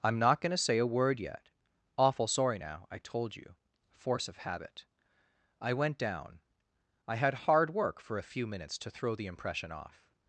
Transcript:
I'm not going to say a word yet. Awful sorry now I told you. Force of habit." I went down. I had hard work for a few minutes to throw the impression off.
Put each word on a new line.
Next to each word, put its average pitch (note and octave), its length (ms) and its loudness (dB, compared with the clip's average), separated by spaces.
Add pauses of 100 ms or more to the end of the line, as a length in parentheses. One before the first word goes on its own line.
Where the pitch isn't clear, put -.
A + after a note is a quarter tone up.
I'm A2+ 160 2
not B2 220 4
going E3+ 100 -2
to F3+ 60 -2
say A#2+ 200 2
a A#2 80 4
word B2+ 340 2
yet. - 300 -10 (480)
Awful C3 300 4
sorry B2 320 2
now D#2+ 320 -10
I - 80 -8
told A#2 380 -4
you. - 180 -16 (360)
Force - 380 -2
of G2+ 100 -14
habit." - 480 -8 (760)
I B2 120 0
went D3 240 0
down. F2 420 -4 (680)
I A2+ 80 -2
had C3+ 300 0
hard D#3+ 280 6
work - 260 -2
for G#2+ 180 -6
a F#2+ 60 -4
few A#2+ 240 -4
minutes F#2 320 -8
to A2+ 100 -8
throw A2+ 260 -4
the G#2 100 -6
impression F2 460 -6
off. - 380 -14 (180)